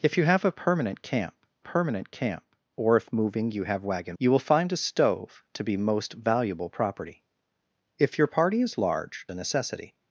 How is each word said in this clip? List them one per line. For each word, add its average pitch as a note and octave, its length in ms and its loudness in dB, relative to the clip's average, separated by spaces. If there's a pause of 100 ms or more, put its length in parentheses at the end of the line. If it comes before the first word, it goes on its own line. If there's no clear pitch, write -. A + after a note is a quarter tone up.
If - 160 2
you F3 80 4
have F3+ 180 4
a F#3+ 80 2
permanent D3 520 -2
camp G2 320 -4 (240)
permanent D#3 520 -4
camp, A2 320 -4 (320)
or A2+ 200 4
if - 160 0
moving A2 380 0
you G2+ 140 -4
have G2 200 -4
wagon F2+ 340 -6
you B2 120 4
will C3 200 2
find E3+ 200 4
a F3 120 -4
stove F#2+ 600 0 (120)
to A2 100 -8
be G2+ 140 -2
most G#2+ 360 -2
valuable A2 540 -2
property. - 560 -6 (760)
If - 200 0
your D3+ 100 4
party F#3+ 320 2
is B3 160 -2
large E2+ 540 -2
a F#2 40 -8
necessity. F2+ 600 -6 (160)